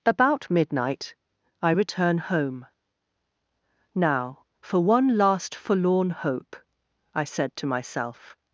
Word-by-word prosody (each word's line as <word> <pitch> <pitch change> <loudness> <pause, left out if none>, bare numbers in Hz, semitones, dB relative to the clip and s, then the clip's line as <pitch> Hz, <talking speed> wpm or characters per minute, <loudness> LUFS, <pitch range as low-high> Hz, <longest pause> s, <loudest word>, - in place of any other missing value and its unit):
About 255 +5 +3
midnight 145 -6 0 0.5
I 170 - +4
return 175 -1 +2
home. 140 -7 -3 1.3
"Now, 140 -7 0 0.2
for 185 -3 0
one 235 +6 +4
last 195 -3 +3
forlorn 185 -2 +1
hope," 140 -6 -5 0.6
I 155 -1 -1
said 140 -3 -3
to - - -5
myself. 125 -2 -5
170 Hz, 105 wpm, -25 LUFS, 140-195 Hz, 1.3 s, I